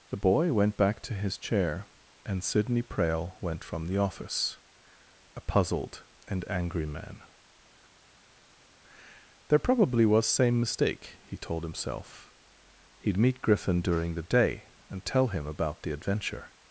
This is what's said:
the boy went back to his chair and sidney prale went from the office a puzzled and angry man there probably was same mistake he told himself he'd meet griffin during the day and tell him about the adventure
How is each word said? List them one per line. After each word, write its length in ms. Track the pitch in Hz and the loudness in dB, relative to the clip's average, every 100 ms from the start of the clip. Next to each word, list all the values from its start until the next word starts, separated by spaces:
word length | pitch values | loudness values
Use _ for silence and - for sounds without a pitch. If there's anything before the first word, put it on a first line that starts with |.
| _ | _
the 80 | 101 | 0
boy 360 | 95 113 170 | 4 4 4
went 240 | 113 104 - | 2 2 4
back 240 | 98 - | 2 2
to 100 | - | -6
his 240 | 101 101 - | -4 -4 -4
chair 500 | - 107 87 82 - - - - | -2 0 2 -2 -8 -20 -20 -16
and 180 | - 95 | -6 -4
sidney 380 | - 107 110 120 | 0 0 2 0
prale 560 | - - 85 80 87 - | -2 0 0 0 -4 -6
went 220 | 90 82 | -4 -4
from 220 | - 82 | -6 -6
the 120 | 82 95 | -2 0
office 600 | 98 - - - - - _ _ - - - - - | 0 -2 -8 -4 -4 -6 _ _ -20 -20 -20 -20 -16
a 60 | - | -10
puzzled 640 | - 104 92 82 - - - _ - | 0 0 2 -2 -4 -12 -20 _ -6
and 160 | 95 - | -6 -2
angry 360 | 92 87 85 | -2 -2 -2
man 380 | 76 76 - - - - _ - - - - _ _ _ _ - _ _ _ _ - - - - - _ _ | -4 -6 -10 -16 -18 -20 _ -20 -20 -20 -20 _ _ _ _ -20 _ _ _ _ -20 -20 -20 -20 -20 _ _
there 100 | 151 | 2
probably 460 | - 254 165 120 | 4 2 4 4
was 220 | 110 107 110 | 6 4 2
same 340 | - 123 120 | 2 2 2
mistake 600 | 117 - 107 - - - | 0 0 -2 -2 -12 -20
he 120 | - 95 | -14 -12
told 260 | - 82 | -6 -4
himself 680 | 80 - - 55 - - - _ _ _ - - - _ | -4 -6 -6 -8 -12 -20 -20 _ _ _ -20 -20 -20 _
he'd 180 | 107 92 | -2 2
meet 240 | 123 123 | 2 2
griffin 400 | - 104 - 87 | 2 2 4 0
during 340 | 87 85 85 | 2 0 0
the 80 | 82 | -4
day 420 | 80 123 95 58 - - - | 0 2 2 0 -14 -20 -12
and 160 | 95 | -10
tell 240 | - 131 131 | -2 0 0
him 180 | 90 73 | -2 -4
about 360 | 76 78 76 | -2 -4 -2
the 100 | 78 | -6
adventure 600 | 73 - 101 - - - - _ | -4 -2 -2 -4 -10 -14 -20 _